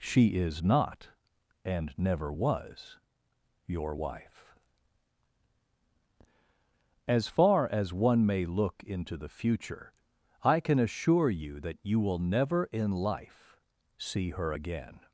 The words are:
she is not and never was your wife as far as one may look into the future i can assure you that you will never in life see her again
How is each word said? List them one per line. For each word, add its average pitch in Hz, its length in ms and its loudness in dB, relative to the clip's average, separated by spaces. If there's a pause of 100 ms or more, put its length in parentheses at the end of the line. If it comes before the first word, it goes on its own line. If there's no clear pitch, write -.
she 120 260 4
is 85 340 -2
not 98 460 0 (540)
and 85 320 -4
never 82 380 0
was 87 680 -4 (680)
your 76 300 -4
wife - 580 -10 (2500)
as 120 200 2
far 175 400 4
as 101 260 -2
one 117 300 4
may 98 220 2
look 92 400 -2
into 87 320 -8
the 73 100 -10
future - 680 -4 (500)
i 151 160 4
can 151 180 2
assure 147 540 2
you 73 300 -6
that 82 200 -8
you 104 180 0
will 98 200 0
never 135 460 0
in 107 260 -2
life - 680 -6 (380)
see 92 320 -4
her 82 240 -4
again 76 480 -8 (140)